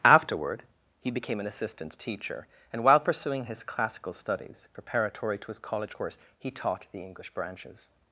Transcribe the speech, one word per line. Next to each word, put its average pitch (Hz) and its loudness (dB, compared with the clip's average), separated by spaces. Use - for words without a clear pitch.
"Afterward, 104 6
he 127 -4
became 120 -4
an 101 -4
assistant 101 -8
teacher, - -8
and 117 -4
while 139 10
pursuing 143 0
his 117 -8
classical - -4
studies, - -6
preparatory 107 -2
to - -12
his 107 -8
college 107 -6
course, 87 -6
he 131 -6
taught 92 -4
the 98 -10
English 92 -14
branches. 92 -8